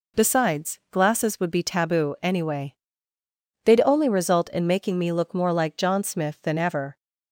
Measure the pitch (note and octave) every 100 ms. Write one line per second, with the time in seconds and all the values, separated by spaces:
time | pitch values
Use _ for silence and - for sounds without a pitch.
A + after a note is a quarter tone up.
0 | _ - A3 C4 A#3 D3 - - _ F#3
1 | F#3+ A#3 A3 - F3 F3 - F3+ E3 E3+
2 | D3 - F3+ F#3 D#3+ C#3+ C#3 _ _ _
3 | _ _ _ _ _ _ - A#3 C4 D4
4 | D4 F#3+ F3 F3 - - E3+ F#3+ G#3 F3+
5 | E3+ E3+ E3+ F#3 F3+ E3+ D#3+ - F#3 F#3+
6 | G3 F3+ D3+ - - D#3+ F3 D#3 C#3 -
7 | _ _ _